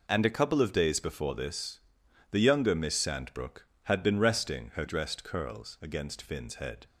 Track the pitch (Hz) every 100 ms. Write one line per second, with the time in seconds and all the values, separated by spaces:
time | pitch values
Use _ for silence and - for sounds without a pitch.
0 | - 104 110 113 143 151 113 92 80 76
1 | 82 - 73 60 69 - - - _ _
2 | _ _ _ 101 117 143 113 85 78 -
3 | - 69 64 - 62 - _ _ - 101
4 | 104 101 113 110 - 65 57 - 76 82
5 | 76 - - 92 67 55 57 - 82 78
6 | 71 - - 71 58 - 67 55 - _